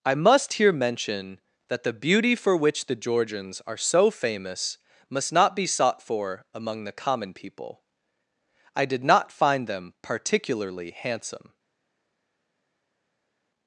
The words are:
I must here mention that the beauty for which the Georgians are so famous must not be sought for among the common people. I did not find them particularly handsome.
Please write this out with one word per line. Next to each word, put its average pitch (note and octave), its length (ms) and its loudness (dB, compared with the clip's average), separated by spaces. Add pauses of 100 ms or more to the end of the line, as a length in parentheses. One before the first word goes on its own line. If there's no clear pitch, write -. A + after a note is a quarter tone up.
I C3+ 120 2
must G#3 380 6
here G#3 180 6
mention A2+ 680 -2 (280)
that - 160 -6
the A#2+ 100 -2
beauty G3 400 2
for G3 240 2
which D3+ 300 0
the C3+ 80 -2
Georgians G#2+ 720 -4
are A2 100 -8
so F#3+ 320 4
famous G2 720 -4 (320)
must C3 200 -4
not E3+ 240 4
be F#3+ 120 -2
sought C3 340 0
for G2+ 420 -6 (120)
among A2 300 -8
the G2+ 60 -8
common A2 440 -4
people. - 460 -16 (960)
I C#3 100 0
did B2+ 180 -4
not E3 280 4
find C#3 360 2
them F#2 340 -8
particularly G#2 880 -4
handsome. - 640 -10 (2250)